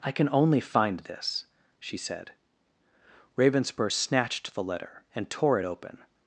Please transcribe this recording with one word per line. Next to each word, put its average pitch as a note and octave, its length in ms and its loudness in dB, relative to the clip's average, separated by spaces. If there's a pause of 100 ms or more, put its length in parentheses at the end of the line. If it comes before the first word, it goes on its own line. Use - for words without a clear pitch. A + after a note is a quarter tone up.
"I C3+ 80 -2
can C#3+ 180 2
only C#3+ 300 4
find G#2 420 0
this," - 440 -8 (340)
she - 160 -12
said. F2 360 -10 (1040)
Ravenspur B2+ 580 2
snatched - 640 -2
the G2+ 100 -6
letter, - 400 -8 (100)
and G#2 160 -6
tore C3+ 300 2
it F#2 60 -2
open. - 400 -10 (240)